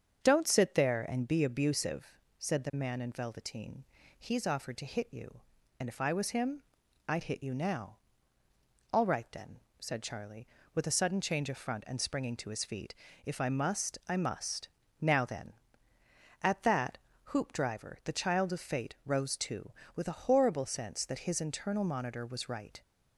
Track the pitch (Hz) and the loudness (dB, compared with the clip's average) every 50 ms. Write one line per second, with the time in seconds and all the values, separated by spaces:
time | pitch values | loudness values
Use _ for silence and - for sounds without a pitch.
0 | _ _ _ _ _ 262 277 320 320 - - - 190 - _ - 139 127 120 113 | _ _ _ _ _ 8 8 8 6 4 6 6 6 6 _ 4 4 4 4 0
1 | 113 - 127 127 123 120 156 165 147 131 120 135 143 147 147 - - 85 73 - | -2 -2 -2 -2 0 2 2 2 2 2 2 2 2 2 2 0 -2 -2 -4 -6
2 | - - - - _ _ _ _ - - 165 143 127 143 - 139 135 127 123 127 | -10 -16 -20 -20 _ _ _ _ -2 0 0 0 0 -2 -4 -2 -2 -2 -2 -4
3 | 123 120 120 - 123 117 110 - _ - - 117 107 - - 131 139 _ _ - | -4 -6 -4 -4 -6 -6 -6 -8 _ -10 -10 -8 -10 -10 -12 -14 -16 _ _ -20
4 | - - - _ - - 233 247 - 185 147 135 - - 123 - 143 139 - 240 | -20 -20 -20 _ -6 -4 -4 -2 0 0 -2 -2 -2 -8 -10 -8 -10 -4 -2 -4
5 | 233 - - 120 - - - - - _ _ _ _ _ _ _ 127 120 - - | -4 -4 -8 -12 -12 -12 -14 -18 -20 _ _ _ _ _ _ _ -6 -6 -4 0
6 | 135 143 165 190 202 - - 233 240 269 285 285 _ _ _ _ _ _ _ _ | 0 2 2 0 0 0 0 0 0 0 -2 -6 _ _ _ _ _ _ _ _
7 | _ - 151 170 - - 143 - 139 135 127 131 160 196 185 123 101 - - _ | _ -2 -2 -2 0 -2 -4 -4 -2 -4 -2 0 0 0 0 -2 -4 -10 -14 _
8 | _ _ _ _ _ _ _ _ _ _ _ _ _ _ _ _ _ _ - 226 | _ _ _ _ _ _ _ _ _ _ _ _ _ _ _ _ _ _ 4 4
9 | 233 196 151 117 113 _ - - 101 - 107 - _ _ _ _ - - 127 113 | 4 4 2 0 0 _ -12 -12 -12 -12 -16 -20 _ _ _ _ -6 -6 -4 -4
10 | - - 127 107 104 104 107 110 120 _ _ - - _ _ 160 151 165 - - | -4 -6 -6 -6 -8 -10 -12 -14 -16 _ _ -20 -20 _ _ -2 0 2 2 2
11 | 190 175 185 196 170 - 165 147 143 135 131 - - - 120 107 - - 127 123 | 2 4 2 0 0 0 0 0 0 -2 -4 -6 -4 -4 -4 -4 -4 -6 -4 -4
12 | - - - 139 131 120 120 - - 104 107 - - - 113 98 - - - - | -4 -2 -2 -4 -2 -4 -4 -6 -6 -8 -6 -6 -4 -4 -6 -6 -6 -10 -14 -18
13 | - - - - - - 147 - 135 127 135 135 139 170 202 - - - - - | -20 -20 -20 -10 -8 -8 -4 -2 0 0 2 2 2 0 0 -2 -4 -6 -6 -10
14 | _ - 180 185 175 127 90 - - - - - - - _ _ _ _ _ _ | _ -2 0 0 0 0 -2 -4 -6 -6 -6 -6 -8 -12 _ _ _ _ _ _
15 | 156 156 151 135 123 - 110 80 - - - _ _ _ _ _ _ _ _ _ | 4 4 4 4 4 0 -4 -8 -8 -12 -16 _ _ _ _ _ _ _ _ _
16 | _ _ _ _ - - - _ - 180 196 - - 233 208 147 123 - - - | _ _ _ _ -20 -20 -12 _ 0 0 0 4 4 4 4 4 2 -2 -6 -12
17 | _ _ _ _ _ - - 285 - - - - 143 123 110 107 - 101 - - | _ _ _ _ _ -2 0 0 0 0 -2 0 0 0 0 -4 -10 -12 -14 -8
18 | _ - 151 - - 190 175 185 190 180 180 165 - - 156 131 113 - - _ | _ -4 -4 -2 0 2 4 4 2 2 0 -6 -4 -2 -2 -2 -2 -4 -10 _
19 | _ 135 143 135 135 135 - - - - 117 98 - - - - - - - - | _ 2 2 2 2 0 -2 -4 -4 -4 -4 -6 -6 -10 -18 -20 -20 -10 -6 -4
20 | 170 - 165 - - - 262 269 269 240 160 147 135 - - - 117 101 - - | -4 -4 -6 -4 4 6 8 8 8 6 4 2 -2 -2 -4 -6 -6 -6 -6 -6
21 | - - 139 - - 180 170 - 160 156 143 - - 202 202 208 202 180 143 127 | -4 -4 -6 -4 -2 -2 -2 0 -2 -4 -4 -4 -4 -2 0 0 0 0 0 -2
22 | 123 123 117 120 120 117 127 120 - - 123 110 104 - _ - _ _ _ _ | -4 -4 -6 -6 -8 -6 -6 -8 -6 -6 -6 -8 -8 -12 _ -20 _ _ _ _
23 | _ _ _ | _ _ _